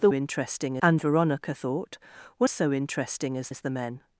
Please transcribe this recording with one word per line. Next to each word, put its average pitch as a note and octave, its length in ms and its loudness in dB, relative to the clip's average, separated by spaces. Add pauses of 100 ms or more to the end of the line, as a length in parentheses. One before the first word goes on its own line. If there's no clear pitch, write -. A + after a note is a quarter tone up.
The G3+ 100 8
interesting, C3+ 720 -4
Ann E3 160 8
Veronica D3+ 560 2
thought, C#3 440 -6 (440)
were B3+ 80 2
so D#3+ 240 0
interesting C3+ 680 -4
as C3 140 -8
as - 140 -12
the C#3 100 -6
men. B2+ 300 -6 (200)